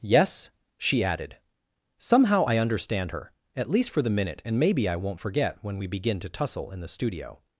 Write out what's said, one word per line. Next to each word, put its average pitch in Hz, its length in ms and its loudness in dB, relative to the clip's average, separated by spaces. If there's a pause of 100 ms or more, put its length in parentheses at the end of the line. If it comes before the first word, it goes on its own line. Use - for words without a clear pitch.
Yes," 123 460 4 (300)
she 123 240 0
added, 82 340 -4 (580)
"somehow 208 480 4
I 117 140 2
understand 107 540 0
her, 80 240 -10 (220)
at 127 160 -4
least 240 180 2
for 143 140 0
the 117 80 0
minute, 98 340 -2
and 113 140 0
maybe 151 280 2
I 87 80 0
won't 95 240 -6
forget 107 440 -2
when 101 160 -6
we 98 80 -6
begin 98 340 -2
to 92 100 -8
tussle - 400 -6
in 92 120 -10
the 82 60 -8
Studio." 76 520 -6 (200)